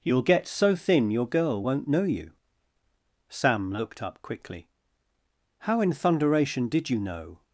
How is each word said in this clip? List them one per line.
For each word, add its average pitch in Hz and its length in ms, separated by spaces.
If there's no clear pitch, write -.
You'll 127 200
get - 240
so 202 280
thin 147 360
your 120 160
girl 143 360
won't 131 260
know 160 160
you." 82 280
Sam 104 420
looked 107 320
up 95 200
quickly. - 460
"How 226 220
in 185 100
thunderation 147 760
did 160 200
you 123 100
know 85 400